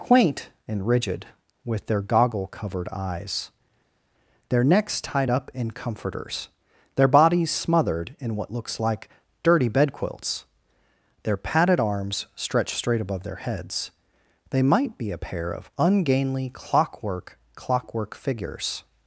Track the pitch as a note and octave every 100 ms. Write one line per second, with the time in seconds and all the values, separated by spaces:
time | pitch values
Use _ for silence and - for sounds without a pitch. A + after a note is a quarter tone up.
0 | - B3 F#3 - - _ - G#2 G2+ B2
1 | G#2 F#2 - _ _ _ A#2 A2 - G#2
2 | G2 A2+ B2 A2 F#2+ - G2+ F#2 F2+ F#2+
3 | F#2+ F2 F#2+ - - _ _ _ _ _
4 | _ _ _ _ _ B2 B2+ F#3+ G#3+ -
5 | - - C3 C3 C3+ B2+ A#2 - B2 G#2+
6 | - - - - - _ _ _ _ -
7 | C3+ C#3+ E3 F3 E3 - - E3 A2 E2
8 | E2+ - A#2+ G#2+ - A#2 - - A2+ A2
9 | - _ _ _ E3 E3+ A#2+ C3 D3 -
10 | - - - - - _ _ _ _ _
11 | _ _ A2+ G2+ - D#3+ F3 F3 G#2+ G2+
12 | G2 G2+ - - - B2 - - - A#2
13 | G2 F#2+ G2 F#2 - G2 G2 - - _
14 | _ _ _ _ _ C3+ C3 G3 C#4 -
15 | A2 E2+ - F2+ E2+ - - - E3 G3+
16 | D3+ C3 C3+ C3 C3 B2+ - D3 D#3+ -
17 | G#2+ F#2 - - _ - - B2+ - A2+
18 | G#2 - - A2+ E2 - - - _ _